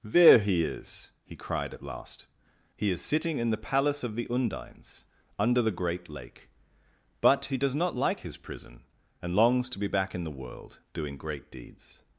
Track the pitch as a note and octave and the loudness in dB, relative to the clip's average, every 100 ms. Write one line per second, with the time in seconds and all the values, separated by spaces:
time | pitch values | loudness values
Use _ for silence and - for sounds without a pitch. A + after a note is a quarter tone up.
0 | A2+ E3 E3+ B2+ G2+ F2 D#2 B1 G#1+ - | 2 8 10 10 6 2 0 -4 -10 -14
1 | - _ _ E2 - D#2+ C#2+ C2+ C#2 A#1+ | -14 _ _ -14 -4 -2 -2 -8 -8 -8
2 | G#1+ - - _ _ _ _ _ G#2 F2 | -10 -16 -18 _ _ _ _ _ -2 0
3 | - D#3 E3+ D3 A#2 A2 - C3+ C#3+ C#3+ | 0 0 0 0 0 -2 0 0 2 0
4 | A#2+ A2 - B2 B2 C#2 A#1 - - - | -4 -4 -2 0 0 -2 -10 -16 -18 -18
5 | _ _ _ - A2+ B2 A2 F2+ F2 F2 | _ _ _ 0 2 4 2 0 0 -2
6 | - C#2+ B1 - - _ _ _ _ _ | -6 -12 -12 -18 -20 _ _ _ _ _
7 | _ _ A#2+ C#3 - - C3+ C#3 F3 B2 | _ _ 2 2 -2 -2 0 0 -2 0
8 | D3 G3+ E2+ - - C2 A1+ A#1 _ _ | -2 -2 -8 -10 -10 -10 -10 -18 _ _
9 | _ _ F2 F2+ A#2 B2+ B2 G2+ G2+ F#2+ | _ _ 0 4 6 4 -2 -4 -2 0
10 | F#2+ F#2 E2 C2+ B1 G#1+ G#1 - _ E2 | -2 -4 -6 -6 -10 -10 -14 -20 _ -6
11 | D2 C#2 D#2+ D2 - B1+ A1+ G#1 - - | -4 -4 -6 -8 -10 -14 -14 -16 -18 -18
12 | _ | _